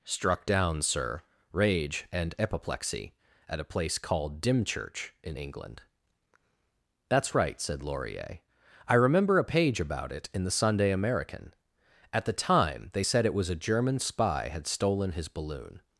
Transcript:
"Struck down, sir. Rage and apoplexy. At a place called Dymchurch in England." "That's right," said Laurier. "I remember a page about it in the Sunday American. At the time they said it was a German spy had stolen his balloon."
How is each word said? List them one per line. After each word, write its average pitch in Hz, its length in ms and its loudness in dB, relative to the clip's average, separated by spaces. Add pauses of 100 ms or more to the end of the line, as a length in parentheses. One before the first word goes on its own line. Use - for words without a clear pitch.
"Struck - 440 0
down, 87 360 2
sir. 67 400 -2 (300)
Rage 87 600 0
and 85 260 -2
apoplexy. - 760 -4 (340)
At 78 120 -6
a 76 40 -6
place 82 340 -2
called 76 420 -2
Dymchurch 107 720 -2 (100)
in 82 160 -8
England." - 460 -10 (1300)
"That's - 260 2
right," 85 260 0
said 71 220 -4
Laurier. 57 580 -8 (460)
"I - 80 4
remember 180 440 6
a 143 60 4
page 151 360 2
about 71 320 -4
it 71 200 -10
in 95 120 0
the 92 60 0
Sunday 101 400 4
American. 95 640 -2 (580)
At 113 120 0
the 113 80 0
time 78 600 2
they 98 120 0
said 113 240 2
it 98 80 2
was 90 160 0
a 87 60 0
German 120 440 2
spy 73 480 0
had 76 200 -6
stolen 98 460 0
his 80 140 -4
balloon." 76 540 -8 (180)